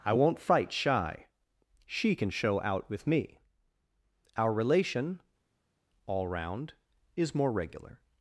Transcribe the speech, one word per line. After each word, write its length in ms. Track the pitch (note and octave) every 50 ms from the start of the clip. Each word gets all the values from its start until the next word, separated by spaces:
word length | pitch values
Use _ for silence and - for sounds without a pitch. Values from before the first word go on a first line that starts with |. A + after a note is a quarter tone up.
| -
I 100 | G#2 A2
won't 260 | B2 C#3 E3 E3 -
fight 320 | - - F3+ D3 F#2+ -
shy 560 | - - - C#3+ C3+ A2+ F2 D#2 - - - _ _ _ _ _ _ _ _ _ _ _ _
she 300 | - - - - A3 F#3
can 140 | - G#2+ G2
show 300 | - - - A2 G2+ G2 -
out 260 | G#2 F#2+ F#2+ - -
WITH 160 | G#2+ G2+ -
me. 320 | D3 D#3+ D3+ G2+ - - _ _ _ _ _ _ _ _ _ _ _ _ _ _ _ _ _ _ _ _
Our 160 | - A2+ A2+ A2
relation, 680 | G#2+ A2+ B2 D3+ F#3 F#3 - - B2 C3+ E3 F#3+ F3+ _ _ _ _ _ _ _ _ _ _ _ _ _ _ _ _ _
all 220 | - G2 F#2+ F#2+ F2+
round, 460 | F2+ E2+ E2 E2+ F#2 A2+ D3+ D#3 - _ _ _ _ _ _ _ _
is 180 | - E3+ D3 -
more 180 | C#3+ C#3 C3+
regular." 480 | A2+ G2 E2 D#2 - - - - - _ _ _ _ _